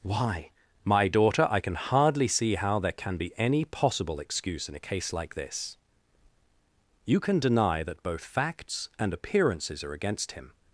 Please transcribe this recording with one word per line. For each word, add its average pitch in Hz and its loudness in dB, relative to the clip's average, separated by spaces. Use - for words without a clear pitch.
"Why, 101 -2
my 101 4
daughter, 107 4
I 101 2
can 92 -4
hardly 139 2
see 110 0
how 101 0
there 90 0
can 92 -6
be 85 -6
any 139 2
possible 82 -2
excuse 76 -6
in 73 -12
a 71 -10
case - -6
like 82 -6
this. - -8
You 147 4
can 190 2
deny 110 4
that 82 -8
both 85 -6
facts - -6
and 104 0
appearances 95 -2
are 73 -8
against 98 -6
him." 65 -16